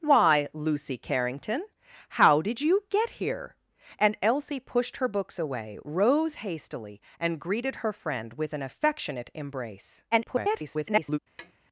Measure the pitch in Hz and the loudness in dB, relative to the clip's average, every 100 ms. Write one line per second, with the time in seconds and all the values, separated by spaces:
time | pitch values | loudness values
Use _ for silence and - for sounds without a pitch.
0 | 302 262 175 151 143 156 156 147 - 127 | 6 6 8 6 2 -2 0 0 -2 -8
1 | - 131 123 135 - 254 415 _ _ - | -2 0 0 -4 -4 -4 -6 _ _ -20
2 | - - 180 151 170 233 302 392 _ 403 | -12 6 6 6 2 -2 2 2 _ -2
3 | 453 - 160 101 69 _ _ _ - - | -2 -4 -4 -4 -8 _ _ _ -20 0
4 | 208 214 208 277 - 285 - 247 240 - | 0 2 0 0 -2 -8 -2 -2 -2 -4
5 | 254 196 196 - 151 127 110 98 - 160 | -2 -2 -4 -4 -4 -4 -6 -10 -6 2
6 | 214 294 320 294 214 165 - 135 104 104 | 4 4 0 -4 -6 -8 -8 -10 -10 -14
7 | _ _ 170 160 165 214 262 - 220 208 | _ _ -2 -2 -2 -2 -2 -4 -6 -4
8 | 160 127 113 123 151 147 131 - 302 294 | -4 -4 -6 -6 -4 -4 -8 -2 -2 0
9 | - 131 120 - 143 131 117 98 - - | -6 -6 -8 -10 -8 -6 -8 -10 -16 -20
10 | _ 226 196 - - 440 151 151 151 214 | _ 0 0 -2 0 -2 -4 -4 0 0
11 | - 151 _ - - _ _ | 2 -4 _ -20 -20 _ _